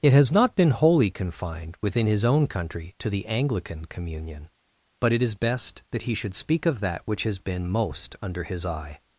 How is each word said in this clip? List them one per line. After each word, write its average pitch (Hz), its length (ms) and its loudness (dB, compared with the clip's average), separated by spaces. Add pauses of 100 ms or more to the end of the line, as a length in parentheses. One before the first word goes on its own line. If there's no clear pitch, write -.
It 143 120 6
has 139 180 6
not 226 240 4
been 170 160 6
wholly 151 400 4
confined 82 680 -6
within 110 280 0
his 107 180 2
own 139 220 4
country 85 500 -6
to - 100 -6
the 101 200 -2
Anglican 107 580 -2
communion, 80 640 -8 (520)
but 117 100 2
it 117 100 2
is 110 140 0
best - 560 -4
that 120 120 -6
he 120 100 -2
should 101 200 -4
speak - 320 -2
of 135 140 0
that 92 240 -4
which 104 200 -4
has 104 140 -2
been 90 300 -4
most 98 540 -4
under 90 220 -6
his 90 220 -6
eye. 76 340 -8 (180)